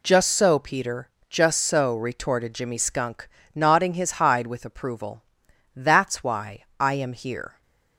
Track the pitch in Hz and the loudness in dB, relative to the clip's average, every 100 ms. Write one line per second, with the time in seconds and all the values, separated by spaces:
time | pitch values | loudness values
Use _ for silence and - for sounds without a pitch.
0 | - 185 - - 196 147 - 135 120 123 | 4 4 4 2 4 4 0 -8 -6 -8
1 | - _ _ - 160 - - 160 135 113 | -12 _ _ 2 2 2 0 2 2 -2
2 | 117 123 - 123 117 113 123 117 - 139 | -6 -6 -4 -4 -4 -8 -8 -4 -4 -4
3 | 120 113 - _ _ 151 156 160 180 175 | -6 -8 -20 _ _ 0 4 4 2 -2
4 | 180 - 156 123 117 120 120 - 135 117 | -6 2 2 2 -2 -10 -12 -8 -8 -6
5 | 104 110 _ _ _ _ _ 131 135 165 | -8 -12 _ _ _ _ _ -6 4 4
6 | 196 - 131 107 104 101 _ _ 135 139 | 4 -6 -4 -4 -6 -16 _ _ -2 0
7 | 127 120 135 104 - _ _ _ _ | -6 -8 -8 -8 -10 _ _ _ _